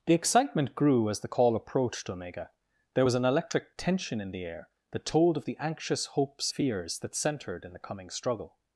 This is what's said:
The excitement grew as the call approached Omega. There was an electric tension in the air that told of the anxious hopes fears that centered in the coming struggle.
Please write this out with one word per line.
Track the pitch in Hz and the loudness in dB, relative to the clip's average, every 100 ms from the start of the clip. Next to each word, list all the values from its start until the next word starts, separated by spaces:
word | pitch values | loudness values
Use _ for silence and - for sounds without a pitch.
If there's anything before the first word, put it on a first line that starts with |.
| - | 4
The | |
excitement | 165 - 233 277 - 135 | 4 6 4 4 0 -2
grew | - 147 127 107 | 2 4 6 4
as | 101 | 0
the | - | -4
call | - 120 | 4 4
approached | 110 - 135 123 - - | 4 0 0 0 -2 -8
Omega. | 92 90 - - _ _ _ _ | -8 -8 -10 -12 _ _ _ _
There | - | 2
was | 131 | 2
an | 123 | 4
electric | 127 147 - 147 - - | 2 2 0 -4 -4 -4
tension | - 185 - 113 | -2 -2 -2 -6
in | 98 | -4
the | 95 | -6
air | 87 82 - _ _ | -6 -8 -14 _ _
that | - | -8
told | - 156 170 151 | 0 4 4 2
of | |
the | 127 117 | -4 -6
anxious | 151 156 - 151 - | -6 -6 -4 -4 -2
hopes | - 139 - - | -2 -2 -2 -6
fears | - 143 101 82 - | -2 -2 -2 -6 -8
that | 107 - | -8 -4
centered | - 147 - 87 | -4 -4 -8 -10
in | 90 | -10
the | 90 | -16
coming | - 101 90 | -12 -12 -10
struggle. | - 131 110 80 _ _ | -6 -4 -4 -6 _ _